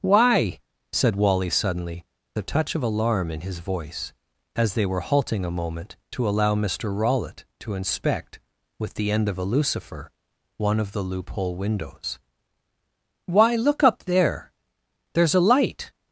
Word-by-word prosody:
"Why," 205 - +5 0.3
said - - +3
Wally 95 -3 +2
suddenly, 85 0 -1 0.3
a - - -5
touch 155 0 0
of 160 - -2
alarm 110 -5 0
in 80 0 -6
his 95 -1 -6
voice, 85 -3 -6 0.4
as 115 -4 +2
they 105 -1 +1
were 95 -2 -2
halting 115 -6 0
a 85 - -2
moment 85 +1 -6
to 120 -4 -1
allow 105 +1 +2
Mister 105 0 -2
Rollitt 110 +4 -1
to 110 -3 -7
inspect 95 -1 -2 0.4
with 110 - -6
the 105 -1 -1
end 105 0 +1
of 100 - -2
a 90 - -3
lucifer 140 +9 -2 0.5
one 105 0 +1
of 105 -2 -2
the 100 - -3
loophole 95 0 -4
windows, 100 +2 -4 1.1
"why, 220 +6 +6
look 290 +6 +1
up 260 -5 +5
there 180 -3 +1 0.6
there's 170 -1 +4
a 185 - +6
light!" 245 +10 +3
105 Hz, 155 wpm, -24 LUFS, 95-140 Hz, 1.1 s, why